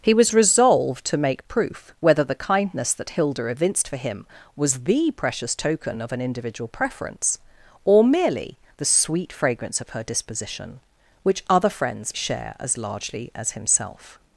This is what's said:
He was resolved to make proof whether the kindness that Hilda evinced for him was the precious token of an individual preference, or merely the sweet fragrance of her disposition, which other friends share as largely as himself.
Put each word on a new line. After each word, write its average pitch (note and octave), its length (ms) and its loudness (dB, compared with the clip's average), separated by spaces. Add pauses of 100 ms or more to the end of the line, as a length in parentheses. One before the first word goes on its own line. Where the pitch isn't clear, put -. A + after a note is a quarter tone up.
He A3 140 6
was A3+ 180 6
resolved G#3 720 4
to - 120 0
make C#3 300 -2
proof - 520 -4
whether D3+ 240 6
the C3+ 200 -4
kindness F#3+ 520 0
that - 160 -10
Hilda C#3 340 0
evinced C#3+ 420 0
for C#3 100 -8
him A#2 280 -6 (320)
was C#3 220 0
the B3+ 360 2
precious - 380 -4
token C3+ 480 -4
of A#2 100 -8
an B2+ 80 -4
individual B2 480 -6
preference, - 720 -6 (480)
or G#3 180 8
merely B3+ 540 0 (200)
the D3 80 -6
sweet - 460 0
fragrance - 480 -2
of - 120 -10
her A2+ 120 -8
disposition, G#2+ 800 -8 (400)
which F#3+ 260 0
other F#3 220 4
friends A#2 460 -6
share A#2 460 -6
as - 160 -4
largely A2+ 580 -8
as - 160 -6
himself. - 720 -4 (140)